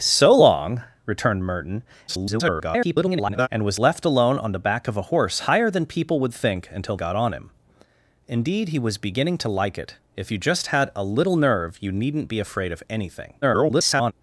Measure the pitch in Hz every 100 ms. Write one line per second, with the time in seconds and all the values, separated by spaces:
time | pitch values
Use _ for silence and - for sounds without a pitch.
0 | - - 147 254 147 76 76 120 - _
1 | - 104 123 98 92 90 82 104 - -
2 | - 90 95 104 175 - 80 233 202 160
3 | 185 180 104 - 156 113 101 101 131 170
4 | 175 127 120 139 107 92 101 113 - 104
5 | 95 165 101 - - 185 233 185 156 -
6 | 160 156 131 - 117 92 - 90 - 98
7 | 85 98 120 73 - _ _ _ _ _
8 | _ _ - 120 123 202 202 156 113 101
9 | 104 95 156 175 117 98 101 - - -
10 | _ - 95 107 131 175 - 143 139 -
11 | 98 110 185 175 143 101 85 - 98 95
12 | 127 151 107 110 98 - 92 82 - 110
13 | 90 - - - 139 127 147 123 - 139
14 | 120 -